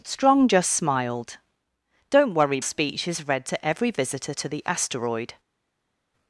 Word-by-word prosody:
Strong 270 -1 +4
just 185 -6 +4
smiled. 120 -4 -1 0.7
"Don't 280 -6 +5
worry, 145 -4 +2
speech 150 +2 -2
is 165 -3 -6
read 130 -2 -1
to - - -5
every 235 +10 0
visitor 135 - -4
to 155 +1 -6
the 150 0 -8
asteroid." 120 -9 -3
150 Hz, 135 wpm, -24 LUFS, 130-180 Hz, 0.7 s, Don't